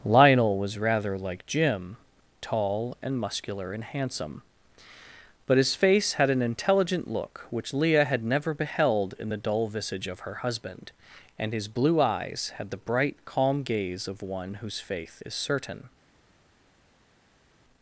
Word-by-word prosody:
Lionel 120 Hz, -3 st, +8 dB
was 100 Hz, +1 st, -4 dB
rather 105 Hz, -3 st, +1 dB
like 95 Hz, -1 st, -8 dB
Jim, 120 Hz, -, 0 dB, 0.4 s
tall 110 Hz, +2 st, -2 dB
and 130 Hz, -1 st, -2 dB
muscular 100 Hz, -2 st, -5 dB
and 110 Hz, +3 st, -7 dB
handsome. 125 Hz, -, -6 dB, 1.1 s
But 130 Hz, -, +5 dB
his 130 Hz, 0 st, +5 dB
face 195 Hz, +5 st, +5 dB
had 140 Hz, -2 st, +4 dB
an 130 Hz, -2 st, +3 dB
intelligent 180 Hz, -, +1 dB
look -, -, -6 dB
which 115 Hz, +4 st, -5 dB
Leah 150 Hz, +1 st, +5 dB
had 130 Hz, -4 st, -1 dB
never 145 Hz, +7 st, 0 dB
beheld 110 Hz, -10 st, +1 dB
in 110 Hz, -, -7 dB
the 110 Hz, -1 st, -3 dB
dull 110 Hz, +1 st, -1 dB
visage 100 Hz, -3 st, -5 dB
of 90 Hz, -, -9 dB
her -, -, -9 dB
husband, 120 Hz, -3 st, -6 dB, 0.5 s
and 110 Hz, 0 st, -3 dB
his 110 Hz, -3 st, -4 dB
blue 145 Hz, +9 st, +3 dB
eyes -, -, 0 dB
had -, -, -9 dB
the -, -, -7 dB
bright, 130 Hz, +5 st, 0 dB
calm 135 Hz, +1 st, +1 dB
gaze 100 Hz, -8 st, -3 dB
of 95 Hz, +2 st, -9 dB
one 95 Hz, +1 st, -7 dB
whose 105 Hz, -2 st, -6 dB
faith -, -, -9 dB
is -, -, -9 dB
certain. -, -, -4 dB
115 Hz, 150 wpm, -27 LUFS, 100-135 Hz, 1.1 s, Lionel